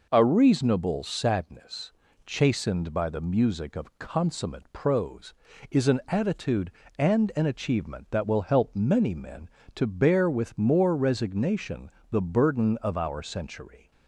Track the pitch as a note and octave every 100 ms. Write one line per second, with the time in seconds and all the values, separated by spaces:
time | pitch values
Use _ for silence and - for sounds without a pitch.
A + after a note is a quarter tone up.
0 | _ A#2 A#2 F#3+ C4+ G3+ B2 G2 F2 D2
1 | D2+ - A#2+ G#2 - - - - - _
2 | _ _ - - C#3+ B2 - F2+ E2 D#2+
3 | E2+ D2+ E2 G2 A#2+ E2 D2+ E2 D#2+ _
4 | - D#3+ F3 - F2+ C2 - - C#3+ C3
5 | D2+ B1+ - _ _ - - C#3 B2+ C3
6 | - G3 G#3 - - A2+ F2 _ - -
7 | D3+ A3 G#3+ - D#3+ B2 - A2+ D2 C2+
8 | - A2 G#2 G#2+ F#2+ C3+ A2+ G2+ A2+ A#3
9 | E3 D#2+ B1+ C#2+ E2 _ - - A#2+ F#2
10 | C#3+ F#3 F3+ B2 A2+ - G#2+ E3 F#3 D#3+
11 | C3 B2 A2 F#2+ C#3+ G#3 - C2 B1+ _
12 | _ A2 F2 G2 D3+ C3 A2 A2+ G#2 F2
13 | D#2+ D2 - F#2 D#2+ - - - _ _